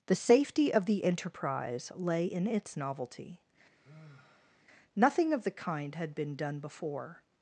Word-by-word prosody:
The 190 - +5
safety 285 +8 +5
of 220 -5 +4
the 205 -4 +1
enterprise 165 -8 -3
lay 175 -1 -1
in 185 +1 -1
its 215 -6 -3
novelty; 135 +6 -8 1.6
nothing 285 - +5
of 275 -8 0
the 195 -2 -2
kind 150 -6 -5
had 165 -2 -6
been 150 -1 -5
done 145 +1 -5
before. 150 0 -9
175 Hz, 140 wpm, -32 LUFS, 150-205 Hz, 1.6 s, The